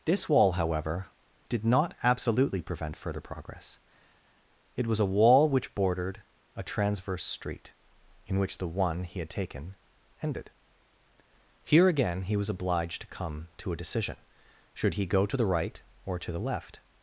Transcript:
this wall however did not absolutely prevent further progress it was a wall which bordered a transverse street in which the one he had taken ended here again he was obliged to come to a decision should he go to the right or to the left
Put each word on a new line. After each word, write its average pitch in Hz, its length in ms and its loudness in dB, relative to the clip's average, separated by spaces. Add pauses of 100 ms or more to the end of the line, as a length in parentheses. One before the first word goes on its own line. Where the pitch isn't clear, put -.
this 175 260 2
wall 110 240 6
however 82 540 -2 (420)
did 110 160 -2
not 139 280 4 (100)
absolutely 123 580 2
prevent 80 340 -6
further 87 240 -6
progress - 600 -12 (960)
it 117 100 0
was 110 140 2
a 98 100 2
wall 123 380 6
which 135 260 -2
bordered 92 480 0 (320)
a - 80 -8
transverse 101 640 -2
street - 480 -8 (520)
in 95 140 0
which 98 200 -2
the 90 80 -2
one 87 360 -2
he 90 160 -8
had 80 100 -6
taken 90 460 -6 (460)
ended - 300 -6 (1120)
here 175 240 6
again 101 320 0
he 98 160 -2
was 101 120 0
obliged 90 520 -2
to - 60 -12
come 80 500 -8
to 92 160 -4
a 80 40 -4
decision 104 380 -4 (580)
should 98 200 0
he 101 120 0
go 95 200 4
to - 100 -4
the 117 100 2
right 90 360 0 (240)
or 92 120 -4
to - 140 -6
the 85 80 -4
left 110 400 -6 (240)